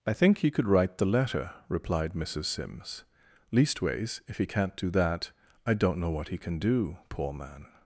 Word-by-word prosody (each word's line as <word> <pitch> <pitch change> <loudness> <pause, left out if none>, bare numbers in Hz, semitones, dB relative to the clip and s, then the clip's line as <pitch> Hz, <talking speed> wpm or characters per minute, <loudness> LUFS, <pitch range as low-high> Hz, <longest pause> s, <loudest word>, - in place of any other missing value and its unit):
'I 110 - 0
think 185 - +7
he 155 -5 +3
could 115 - 0
write 90 -1 +4
the 105 - +2
letter,' 120 +5 +1 0.2
replied 80 0 -2
Missus 75 -2 -4
Sims; - - -6 0.5
'leastways, 120 -3 +1
if - - -11
he 100 - +1
can't 95 -2 -1
do 95 - -3
that, 85 -2 +1 0.3
I 115 - +3
don't 95 -4 +2
know 85 -1 -1
what 80 0 -4
he 90 - -5
can 85 -1 -5
do, 105 - +1
poor 70 0 -5
man.' 70 0 -13
95 Hz, 190 wpm, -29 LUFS, 80-110 Hz, 0.5 s, think